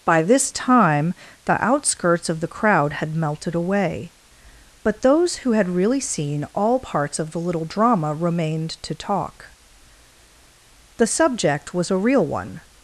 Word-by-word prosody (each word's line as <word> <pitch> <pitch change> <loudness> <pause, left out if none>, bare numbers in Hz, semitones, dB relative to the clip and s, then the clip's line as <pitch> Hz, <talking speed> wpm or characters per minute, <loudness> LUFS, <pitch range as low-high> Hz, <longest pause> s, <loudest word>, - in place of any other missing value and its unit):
By 165 -2 +4
this 265 +8 +4
time 180 - +3 0.3
the - - +1
outskirts 175 - +2
of 160 -2 -3
the 170 - -4
crowd 160 -8 +2
had 160 -1 -5
melted 160 +2 -4
away; 170 -1 -2 0.7
but 215 -1 -2
those 325 +7 +4
who 250 - -1
had 210 -4 +2
really 195 +9 +1
seen 145 - -4
all 225 +5 +1
parts 145 - -4
of 160 -2 -6
the 170 - -6
little 165 -1 -4
drama 190 -5 +1
remained 160 -1 -3
to 160 - -6
talk. 195 +5 -6 1.5
The 230 -2 +4
subject 220 - +1
was 175 -1 -2
a 190 - +2
real 245 +8 +3
one. - - -7
175 Hz, 150 wpm, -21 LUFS, 160-225 Hz, 1.5 s, By